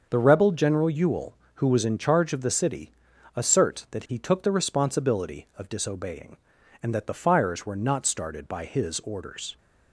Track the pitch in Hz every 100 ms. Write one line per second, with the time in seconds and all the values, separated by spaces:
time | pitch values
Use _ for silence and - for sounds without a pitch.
0 | _ 123 123 156 202 170 151 151 160 151
1 | 175 92 65 _ _ - 135 123 113 107
2 | - 165 160 135 123 - 165 71 - _
3 | _ _ - - - 190 139 - - 110
4 | - 120 - 185 202 196 - 139 139 -
5 | 131 104 85 73 - - 98 107 - 95
6 | 95 76 - - _ _ _ - 117 110
7 | - - 170 180 98 85 - 98 120 139
8 | - - 80 76 73 87 85 139 82 80
9 | - 101 69 - - - _ _ _